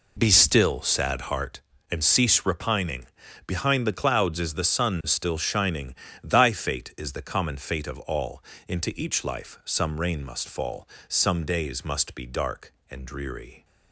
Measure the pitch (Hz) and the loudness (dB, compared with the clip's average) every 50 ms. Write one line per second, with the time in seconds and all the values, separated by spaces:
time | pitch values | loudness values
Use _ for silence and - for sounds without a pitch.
0 | _ _ _ - 117 110 98 - - - - 117 98 82 69 65 - - - - | _ _ _ 2 6 8 8 8 6 8 6 6 6 6 2 -2 0 0 0 0
1 | 67 67 67 - - - 71 67 69 69 - - _ _ _ _ _ _ 87 80 | 0 -2 -2 -4 -4 -4 -4 -4 -4 -6 -10 -18 _ _ _ _ _ _ -4 0
2 | - - - - 123 113 - - - 98 87 - - 117 110 101 92 82 65 64 | 2 4 4 4 6 6 4 4 2 0 -2 0 0 0 2 2 0 -2 -4 -8
3 | - - _ _ - - - - - - 92 87 - 139 139 131 120 110 98 - | -10 -16 _ _ -20 -20 -20 -16 -6 -4 -4 0 2 4 4 4 2 0 0 2
4 | - 139 127 113 101 87 80 82 87 80 76 82 85 - - - 123 113 95 85 | 0 2 4 4 4 2 2 0 -2 -2 -2 -2 -2 0 0 2 0 0 0 -2
5 | - - - - - 87 82 78 - - - 107 98 95 82 73 67 64 62 - | 0 -2 -2 0 0 -2 -2 0 -2 -2 0 0 0 0 -2 -4 -6 -8 -12 -14
6 | - - - - - 80 - 120 127 120 107 - - 82 69 62 58 - _ - | -18 -20 -18 -14 -2 4 6 6 6 6 2 -2 -4 -4 -4 -4 -8 -12 _ -8
7 | 78 71 67 73 - - - 98 90 78 69 69 - - 85 78 76 - 65 67 | -8 -6 -6 -8 -10 -4 -2 -2 -2 -2 -4 -8 -6 -4 -4 -4 -4 -6 -8 -8
8 | - - 78 73 65 58 64 - _ - - - _ - 92 85 - - - - | -6 -2 -2 -2 -2 -4 -8 -12 _ -20 -20 -20 _ -4 -4 -2 -2 -4 -4 -4
9 | - - - - - 67 64 57 - - - - _ - - - 87 78 78 76 | -4 -2 -2 -2 -2 -4 -6 -6 -10 -12 -20 -16 _ -6 -2 -2 0 0 0 -2
10 | 85 90 82 73 69 65 58 - - - - - 69 60 53 - - _ - - | -2 -2 -2 -2 -6 -8 -8 -8 -8 -8 -6 -6 -6 -4 -6 -10 -14 _ -20 -20
11 | - _ - - - 101 90 85 78 73 87 85 80 71 62 - - 80 71 67 | -10 _ 0 2 2 2 2 0 0 0 0 -2 -2 -2 -6 -6 -4 -4 -2 -2
12 | - - - - 62 60 65 78 71 64 - - - - _ _ _ _ - 67 | -2 -4 -6 -12 -12 -6 -4 -4 -2 -4 -4 -8 -14 -20 _ _ _ _ -12 -12
13 | 65 65 67 69 69 65 58 55 57 60 - - _ _ _ _ _ _ | -10 -10 -8 -8 -6 -6 -8 -10 -12 -16 -20 -20 _ _ _ _ _ _